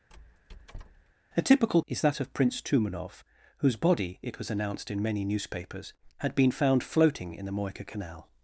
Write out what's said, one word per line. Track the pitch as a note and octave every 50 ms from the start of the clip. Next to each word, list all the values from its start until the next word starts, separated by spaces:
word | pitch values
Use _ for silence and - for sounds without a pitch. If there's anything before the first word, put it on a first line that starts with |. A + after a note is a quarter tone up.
| _ _ - - - - _ _ _ _ - - - - - - - - - - _ _ _ _ _ _ _
A | -
typical | D#3+ - C4+ - - - - E3+ - -
is | B2+ -
that | - D3+ C#3 -
of | C3 -
Prince | _ - C3+ B2 - -
Tumanov, | - - C#3 B2 G#2+ G2+ F2+ F2 E2 F2+ - - - _ _ _ _ _ _ _
whose | - C3+ A2+
body, | G#2+ - E3+ F3 A#2+ F#2+ F2 F2+ -
it | - A#2 - -
was | G#2+ -
announced | A2 G2+ G#2+ G2+ G#2 - - -
in | G#2+ G2+
many | G#2 A2+ G#2+ G#2 G2
newspapers, | G2 G#2 G#2 - - - F#2 F2+ _ - F#2+ G2 - - _ _ - _ -
had | - C3+ -
been | - C3 C3
found | A#2+ - D3 C3+ C3+ C3
floating | - - - D#3+ D#3+ D#3 C#3 - F#2 F2 E2+
in | - G2
the | G2
Moika | G2 G2+ G2+ F#2+ - - G2+
Canal. | - - G#2 F#2+ E2 E2 E2 - _ _ _